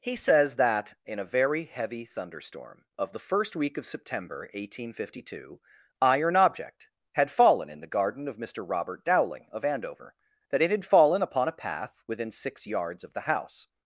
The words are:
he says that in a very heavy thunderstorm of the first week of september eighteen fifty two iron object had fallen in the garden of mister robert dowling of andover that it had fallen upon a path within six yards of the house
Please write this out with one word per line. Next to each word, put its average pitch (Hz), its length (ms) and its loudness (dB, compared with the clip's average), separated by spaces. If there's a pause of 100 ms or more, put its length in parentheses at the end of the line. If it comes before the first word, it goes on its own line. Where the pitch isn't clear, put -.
he 247 140 -6
says 147 400 4
that 117 400 2 (100)
in 107 140 -6
a 98 60 -4
very 139 400 0
heavy 117 400 -8
thunderstorm 80 800 -12 (120)
of - 140 -4
the - 80 -10
first 208 360 -2
week 147 220 -2
of 135 80 -8
september 90 640 -8
eighteen 107 420 -10
fifty - 380 -10
two 71 300 -14 (400)
iron 143 340 4
object - 540 2 (220)
had 143 180 2
fallen 131 400 6
in 76 120 -14
the 80 120 -12
garden 110 340 0
of 113 120 -8
mister 113 260 -10
robert 90 400 -4
dowling 131 460 2
of 110 120 -8
andover 107 520 -6 (340)
that 135 100 0
it 170 120 2
had 202 140 -2
fallen 170 360 6
upon 135 260 0
a 160 80 -4
path 85 520 -8
within 113 240 -4
six - 340 -6
yards 90 380 -4
of 85 100 -18
the 104 160 -6
house - 380 -4 (180)